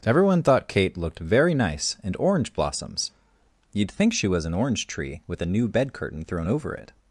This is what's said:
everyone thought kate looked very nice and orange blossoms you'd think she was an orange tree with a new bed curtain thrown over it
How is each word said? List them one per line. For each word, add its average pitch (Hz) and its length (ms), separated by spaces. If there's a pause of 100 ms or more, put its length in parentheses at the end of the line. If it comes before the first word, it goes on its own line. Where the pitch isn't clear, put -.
everyone 175 380
thought 135 260
kate 95 300
looked 85 220
very 123 340
nice 95 500
and 92 140
orange 170 360
blossoms - 580 (640)
you'd 104 180
think 220 220
she - 140
was 85 180
an 82 80
orange 117 340
tree 71 400
with 87 140
a 85 40
new 107 220
bed 120 260
curtain 78 320
thrown 85 240
over 135 280
it - 180 (180)